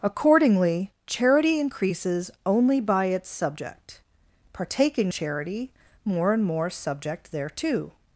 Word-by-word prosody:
Accordingly 205 - +4
charity 300 +6 +4
increases 185 - -2
only 245 +8 +4
by 200 -5 +1
its 185 0 -3
subject 155 -3 -8 0.5
partaking 265 -9 0
charity 175 - -5 0.3
more 190 -1 +1
and 220 0 +1
more 165 -1 -2
subject 155 0 -7
thereto. 155 - -4
190 Hz, 105 wpm, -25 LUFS, 170-255 Hz, 0.5 s, Accordingly